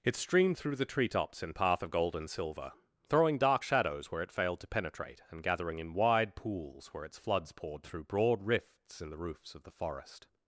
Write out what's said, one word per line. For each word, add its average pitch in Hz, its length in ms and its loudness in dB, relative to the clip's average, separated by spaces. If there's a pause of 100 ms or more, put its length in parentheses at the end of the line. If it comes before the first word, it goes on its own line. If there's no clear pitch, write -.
It - 120 2
streamed 185 420 2
through 143 200 -4
the 131 80 0
treetops - 580 0
in 80 100 -6
path 90 300 4
of 85 80 -6
gold 85 240 2
and 78 120 -4
silver, 78 440 -6 (360)
throwing 156 300 4
dark 135 260 4
shadows 76 520 0
where 85 80 -2
it 92 100 -6
failed 90 300 0
to - 60 -14
penetrate, - 640 -6
and 80 140 -12
gathering 85 360 -2
in 82 140 -8
wide 113 440 2
pools 78 560 -8
where 76 100 -8
its - 160 -14
floods 95 320 0
poured 76 320 -10
through 80 220 -10
broad 104 400 2
rifts - 560 -2
in 80 80 -8
the 78 80 -10
roofs 82 380 -8
of 76 100 -20
the 90 60 -16
forest. - 580 -10 (180)